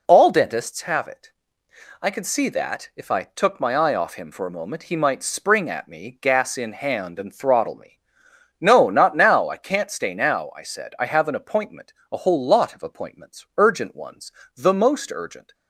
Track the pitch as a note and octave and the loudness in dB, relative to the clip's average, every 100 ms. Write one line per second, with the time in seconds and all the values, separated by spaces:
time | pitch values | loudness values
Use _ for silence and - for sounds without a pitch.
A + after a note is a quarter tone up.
0 | - F#3 D#4+ F3 B2+ A#2 - - - D3+ | 8 8 8 4 0 -2 -6 -12 -6 -6
1 | - - - _ _ _ _ _ - - | -6 -16 -20 _ _ _ _ _ -20 -8
2 | F#3+ G#3 F#3 - C4 - C2 G2 - - | -6 -6 -6 -4 -2 -4 -6 -10 -14 -20
3 | - G2+ F2 - F#3+ - B2+ C3+ D#3+ G#2 | -6 -6 -4 -2 -2 0 -2 0 0 0
4 | E2+ - D#2+ - F#2 F2 E2+ D#3+ - E3 | -4 -8 -16 -8 -8 -8 -10 -10 -8 -2
5 | D3 C3 - - F#3+ G#3+ D3 E2 - D#2+ | -2 -2 -8 -6 0 0 0 -8 -10 -16
6 | G#2 _ C3+ C3 B2 - A2+ G#2 C#3+ A#2 | -16 _ 0 2 0 -6 -10 -8 -6 -6
7 | F2+ F2 G2 - C3+ B2 F2 A#1+ G1+ _ | -6 -10 -12 -4 2 2 2 -8 -20 _
8 | _ _ _ _ _ _ F3+ A#3+ A#2 A2 | _ _ _ _ _ _ 4 6 6 4
9 | F3 D3+ G#3+ D3 D#2 D2+ - G3 - - | 2 4 4 4 0 -8 -6 -4 -4 -6
10 | G#2+ F2+ C#3+ G#2+ D2 C#2+ - - A1+ - | -8 -2 -2 -2 -6 -14 -16 -14 -14 -8
11 | B2+ D#3 D3+ A#2+ - G#3+ G#3 D2+ - _ | 0 0 0 -4 -4 -4 -4 -16 -20 _
12 | _ - F#3+ E3 B2+ A3 D3+ - A#2 - | _ -4 0 0 2 2 2 -6 -14 -12
13 | F2 - - - _ - G#3+ E3+ G#2+ - | -14 -14 -20 -20 _ 2 4 2 -10 -10
14 | C#2 - - - - - D3+ F#3+ A#3 C#4+ | -16 -16 -20 -20 -20 0 2 4 2 2
15 | - - E2+ - _ _ | -6 -8 -10 -14 _ _